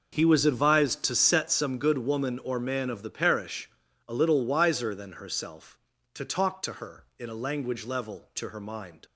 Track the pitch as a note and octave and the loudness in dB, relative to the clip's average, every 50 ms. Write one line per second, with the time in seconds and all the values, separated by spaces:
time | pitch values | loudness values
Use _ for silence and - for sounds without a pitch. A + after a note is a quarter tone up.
0 | _ _ - D3+ D#3+ E3 D#3+ C#3 - D3+ B2+ A2+ C#3+ D3+ D#3 D3+ D3+ B2+ - - | _ _ 0 4 6 6 6 8 6 4 4 4 4 4 6 6 4 2 0 -4
1 | - - B2+ - - - F3 D#3+ D#3 - - - D3 C3+ C3 A#2+ C#3 D3+ D3+ C3+ | -4 -2 0 2 2 4 4 2 2 0 -2 0 0 -2 -2 0 2 2 2 2
2 | A#2 C#3 C#3+ C#3+ C#3 B2+ A#2+ A#2+ - B2+ B2+ B2 A#2+ C3 C3+ C3+ C3 B2+ A#2+ G2+ | 0 0 0 0 0 -2 -4 -6 -6 -4 -4 -2 -2 -2 -2 -2 -2 -4 -4 -6
3 | G2+ G#2+ - - E3+ F3 D#3 A2+ F#2 E2 - - - _ _ _ _ _ _ _ | -8 -12 -4 0 2 2 2 2 -2 -6 -10 -12 -12 _ _ _ _ _ _ _
4 | _ - A#2 B2 D#3 D#3+ D#3 C#3 B2 A#2 C#3 D#3 F3 E3+ D3 A2 A#2+ A2 G2+ F#2+ | _ -6 0 2 4 4 4 4 2 2 2 4 4 4 2 0 -2 -4 -4 -6
5 | G2+ G2 F2+ - G2+ F#2 - - - F2 D#2+ D#2+ - - - _ _ _ _ _ | -10 -12 -12 -14 -10 -8 -8 -8 -8 -8 -12 -16 -20 -20 -20 _ _ _ _ _
6 | _ _ _ - C#3 - - F3+ F#3+ F#3 F#3 - - A#2 G2 - A#2 F#2+ D#2+ - | _ _ _ -10 -8 -4 0 0 0 0 0 -4 -8 -8 -6 -8 -10 -12 -12 -18
7 | - _ _ _ B2 A2+ A2+ A2+ B2 C#3 D3+ D3 C3 B2 B2 G#2+ G#2 A#2+ C3 C3 | -20 _ _ _ -10 -8 -6 -4 -4 -4 -2 -2 -2 -4 -4 -4 -4 -4 -4 -4
8 | A2+ A2 G2+ F2 - _ _ - A#2 G2+ - G#2+ G2+ G#2+ A2 A2 G2 F2+ D#2+ D#2 | -4 -4 -10 -12 -12 _ _ -8 -8 -6 -8 -8 -8 -6 -8 -8 -8 -10 -16 -20
9 | - _ _ | -20 _ _